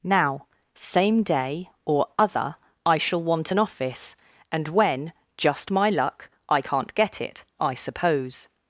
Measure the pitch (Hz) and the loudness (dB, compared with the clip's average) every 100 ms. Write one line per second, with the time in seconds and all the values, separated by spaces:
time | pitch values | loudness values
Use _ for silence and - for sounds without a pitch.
0 | 180 190 147 139 - _ _ - - 175 | 2 2 2 -2 -12 _ _ -10 0 2
1 | 196 226 196 147 131 156 180 _ - 147 | 4 4 2 0 0 -6 -10 _ 0 0
2 | - - 214 - 143 - _ _ - 160 | 2 2 2 0 -6 -8 _ _ 0 2
3 | - 175 165 165 156 190 214 - 131 127 | 0 -2 0 0 0 0 0 -2 -6 -4
4 | - - _ _ _ 160 151 180 196 131 | -6 -8 _ _ _ -6 0 2 2 0
5 | 156 _ _ - 151 139 - 190 208 170 | -8 _ _ 0 0 0 -2 0 0 0
6 | 131 - - _ - 147 - 135 - - | -2 -6 -20 _ -2 -2 0 -4 -2 -2
7 | 214 - - - - _ 147 127 - - | -2 -2 -10 -10 -20 _ -4 -2 -6 -2
8 | 175 147 127 - - _ | 0 0 -2 -8 -10 _